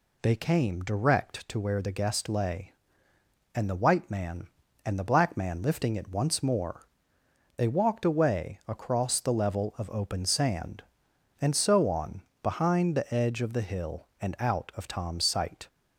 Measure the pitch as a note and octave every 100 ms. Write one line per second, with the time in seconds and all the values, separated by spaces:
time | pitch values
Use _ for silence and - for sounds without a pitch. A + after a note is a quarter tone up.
0 | _ _ A2+ A2+ - E3+ A#2 F2 F#2 G#2
1 | B2+ C#3+ - - - A2+ G2+ G2+ G2 G2
2 | G2+ - - G#2 F#2+ E2+ F#2+ _ _ _
3 | _ _ _ _ _ - G2+ F#2 B2+ F3+
4 | - G2+ E2+ F2 - _ _ _ - G2
5 | F#2+ C#3 E3+ - F#2 E2+ A2+ D#3+ A#2+ G#2+
6 | - F#2+ D3 - C3+ A#2 E2+ - _ _
7 | _ _ _ _ _ - A#2 D3 A3+ A3
8 | F3 D3+ D#3 F#2 E2 G2 - G#2+ - A#2+
9 | B2 - - A#2 G#2 G2+ G#2 - G2 G#2+
10 | G2 F#2+ F#2+ - C#3 E2+ - G2+ - _
11 | _ _ _ _ C#3+ C#3+ - G#3 A#2+ D#2+
12 | D#2 F#2+ _ _ G#2 - E3 F3 F3 C#3+
13 | - A#2+ A#2+ A#2 A#2 A#2+ G#2+ F#2+ D#2+ D#2+
14 | _ _ G2 - A#2+ G2+ - - - -
15 | F2 E2+ - G2 E2 - - _ _